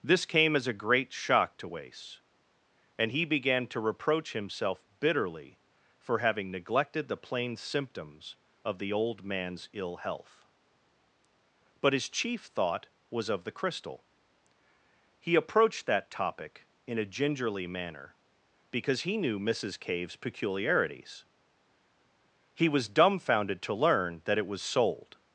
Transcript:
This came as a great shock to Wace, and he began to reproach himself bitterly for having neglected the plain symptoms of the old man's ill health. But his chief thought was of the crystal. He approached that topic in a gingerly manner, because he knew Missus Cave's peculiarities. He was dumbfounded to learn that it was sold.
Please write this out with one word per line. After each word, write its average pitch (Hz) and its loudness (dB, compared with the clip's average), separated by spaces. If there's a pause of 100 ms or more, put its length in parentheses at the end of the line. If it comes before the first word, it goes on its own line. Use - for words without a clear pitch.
This 180 4
came 160 4
as 131 2
a 123 0
great 113 2
shock 110 4
to 95 -10
Wace, 80 -12 (760)
and 113 0
he 156 -2
began 131 0
to 127 -4
reproach 151 0
himself 101 -4 (160)
bitterly 95 -2 (400)
for 117 -2
having 107 0
neglected 127 -2
the 123 -2
plain 123 -4
symptoms 82 -8 (280)
of 101 -4
the 98 -4
old 104 -2
man's 92 -6
ill 90 -8
health. - -10 (1400)
But 147 4
his - -2
chief 233 -4
thought 92 -2 (220)
was 113 -2
of 95 -2
the 107 -8
crystal. - -6 (1120)
He 170 0
approached 220 4
that 104 0
topic - -6 (180)
in 117 -2
a 107 0
gingerly 113 -2
manner, 85 -8 (540)
because 127 -2
he 196 -2
knew 123 0
Missus 107 -2
Cave's 87 -4
peculiarities. 101 -4 (1300)
He 165 2
was 135 2
dumbfounded 113 4
to 110 -4
learn 98 2
that 104 2
it 101 0
was 98 -6
sold. - 0 (200)